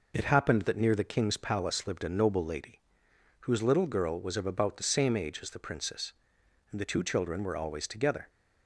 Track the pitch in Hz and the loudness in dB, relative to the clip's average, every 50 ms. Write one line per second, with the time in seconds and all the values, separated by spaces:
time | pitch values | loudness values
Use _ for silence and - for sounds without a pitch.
0 | _ _ - 110 - - 143 143 - - 123 107 95 - 107 104 110 113 110 104 | _ _ -6 -4 2 4 4 4 6 6 4 4 2 0 0 2 4 4 4 4
1 | 98 - - 127 113 104 101 - - - 110 101 90 85 - - - - 90 - | 0 -2 0 0 0 0 0 -4 -2 -2 -2 0 0 -2 -2 -4 -4 -6 -6 -4
2 | - 80 87 98 110 110 98 92 82 80 80 71 - - - _ _ _ _ _ | -4 -2 2 4 4 4 4 2 0 0 -4 -6 -8 -12 -20 _ _ _ _ _
3 | _ _ _ _ _ _ _ _ - - 120 107 110 120 139 175 190 147 117 98 | _ _ _ _ _ _ _ _ -2 -2 0 2 4 4 4 4 2 2 0 0
4 | 87 80 82 90 95 92 90 107 92 95 92 - 107 101 - - - - - 143 | 0 0 -2 -4 -4 -4 -4 -2 -4 -2 0 0 0 0 0 -4 -4 0 2 2
5 | 139 131 117 104 85 78 - - - - - - - - 85 76 - - - - | 2 2 2 0 -2 -4 -8 -10 -12 -12 -14 -14 -10 -10 -8 -8 -8 -8 -8 -8
6 | - - _ _ _ _ _ _ _ _ _ _ _ _ - 101 98 - - - | -12 -12 _ _ _ _ _ _ _ _ _ _ _ _ -6 -6 -6 -2 -2 -2
7 | 90 - - 107 90 85 82 95 104 92 82 80 80 78 76 76 - - - 107 | 0 0 0 0 0 0 -4 -4 -4 -4 -4 -4 -4 -4 -4 -6 -8 -8 -4 0
8 | 131 147 143 - - _ _ _ _ _ _ _ _ | 0 0 0 -2 -10 _ _ _ _ _ _ _ _